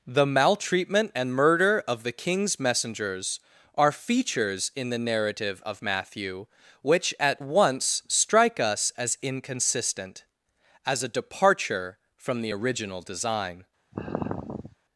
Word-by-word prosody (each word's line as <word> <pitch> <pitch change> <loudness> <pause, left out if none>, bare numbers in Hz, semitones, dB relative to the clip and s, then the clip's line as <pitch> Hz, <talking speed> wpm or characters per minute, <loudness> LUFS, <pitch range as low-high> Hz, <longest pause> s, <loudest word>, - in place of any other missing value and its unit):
"The 140 +3 +3
maltreatment 190 +8 +2
and 125 0 -2
murder 170 +9 +5
of 120 -2 -4
the 120 0 -4
king's 180 +8 -1
messengers 115 -7 -2 0.3
are 145 0 +5
features 150 - -1
in 130 -3 -5
the 120 - -2
narrative 105 -4 -2
of 105 -2 -9
Matthew 95 0 -5 0.3
which 175 0 +3
at 140 0 +2
once 140 -2 +3
strike 230 +2 +5
us 105 -1 +1
as 120 -1 0
inconsistent, 125 -7 -2 0.6
as - - 0
a - - -4
departure 180 - +1 0.2
from 125 -4 -5
the 110 -1 -4
original 105 -4 -4
design. 95 -2 -5
125 Hz, 115 wpm, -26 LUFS, 105-160 Hz, 0.6 s, murder